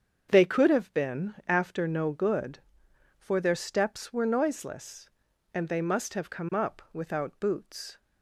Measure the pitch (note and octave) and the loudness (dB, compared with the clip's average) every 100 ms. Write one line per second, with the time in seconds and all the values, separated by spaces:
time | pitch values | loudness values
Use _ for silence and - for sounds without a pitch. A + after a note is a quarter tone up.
0 | _ _ _ G3 F3+ - D#4 C#4 - D#3 | _ _ _ 6 6 6 6 4 2 -2
1 | C3+ B2+ G3 - - F3 F3+ - E3+ D#3+ | -2 -4 -6 -8 0 0 0 -4 -2 0
2 | D#3 D3 G3 F#3 - - _ _ _ _ | -2 0 0 0 -4 -14 _ _ _ _
3 | _ _ - F#3+ F3+ E3+ - G3+ G3+ - | _ _ -4 0 2 0 -2 0 0 -2
4 | - A#3+ A3+ A#3 D#4 - C#3 - - - | -8 -2 0 2 0 -2 -10 -12 -14 -20
5 | - _ _ _ _ F3 E3+ E3+ E3+ G3+ | -20 _ _ _ _ -6 -2 -2 0 -2
6 | - G3+ D#3+ - E3+ G3 A3 - - E3 | -2 -8 -8 -8 -4 -2 -4 -6 -14 -10
7 | E3 D#3 C#3+ _ G#3 F3+ - - - - | -6 -4 -6 _ -2 -2 -6 -16 -16 -18
8 | _ _ | _ _